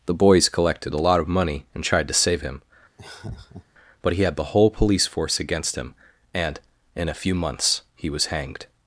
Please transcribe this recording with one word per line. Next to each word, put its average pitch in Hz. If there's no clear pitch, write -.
The 90
boys 92
collected 82
a 76
lot 87
of 80
money 87
and -
tried 78
to 78
save -
him, 69
but 85
he 95
had 85
the 76
whole 107
police 104
force -
against 80
him 62
and 82
in 85
a 76
few 92
months 80
he -
was 73
hanged. -